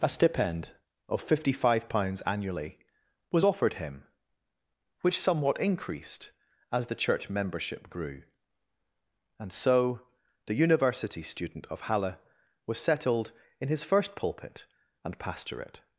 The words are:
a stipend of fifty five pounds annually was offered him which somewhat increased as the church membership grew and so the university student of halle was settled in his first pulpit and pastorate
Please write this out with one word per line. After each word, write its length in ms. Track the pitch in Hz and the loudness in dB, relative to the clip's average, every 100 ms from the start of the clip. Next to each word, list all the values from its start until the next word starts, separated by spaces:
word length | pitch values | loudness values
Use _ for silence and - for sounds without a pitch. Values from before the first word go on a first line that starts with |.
a 60 | 147 | 2
stipend 600 | - 165 147 95 82 82 - _ _ _ | 4 4 4 0 -2 -6 -14 _ _ _
of 140 | 98 | -4
fifty 300 | - 151 139 | 2 2 2
five 360 | - 123 113 - | 2 4 4 2
pounds 340 | 110 95 95 | 0 0 -2
annually 580 | - 104 98 87 78 - _ _ _ _ _ | -2 -2 -2 -4 -8 -12 _ _ _ _ _
was 140 | 170 | 4
offered 300 | 196 185 113 | 4 4 0
him 320 | - 78 69 - _ _ _ _ _ _ _ _ _ | 0 -8 -10 -18 _ _ _ _ _ _ _ _ _
which 180 | 180 - | -2 2
somewhat 400 | - 165 143 - | 0 2 0 0
increased 720 | 196 185 - 73 - - - _ _ _ _ | 0 -2 -4 -8 -6 -6 -8 _ _ _ _
as 140 | 123 120 | -4 -2
the 100 | 117 | -2
church 320 | - 104 - | 0 0 -2
membership 600 | 98 101 85 - - - | -4 -2 -4 -6 -8 -10
grew 340 | 90 76 69 - _ _ _ _ _ _ _ _ _ _ _ | -8 -8 -8 -18 _ _ _ _ _ _ _ _ _ _ _
and 140 | 104 | -4
so 560 | - 131 127 127 120 _ _ _ _ - | 2 4 6 4 -2 _ _ _ _ -4
the 80 | |
university 680 | 110 165 156 127 117 107 85 | 2 4 4 4 2 -4 -6
student 440 | 78 - 85 78 - | -6 -6 -6 -8 -10
of 160 | 82 | -10
halle 340 | - 107 95 90 _ _ _ _ - | -2 0 0 -6 _ _ _ _ -6
was 140 | 147 | 0
settled 520 | - 147 131 117 110 - _ _ | 2 2 2 0 -2 -10 _ _
in 80 | 135 | -4
his 160 | 151 | -4
first 320 | - 202 196 - | 2 2 2 -4
pulpit 500 | 87 - - - - _ _ _ | -4 -4 -14 -16 -20 _ _ _
and 140 | 82 - | -10 -6
pastorate 640 | 95 82 - 62 55 - _ | -8 -6 -8 -8 -12 -16 _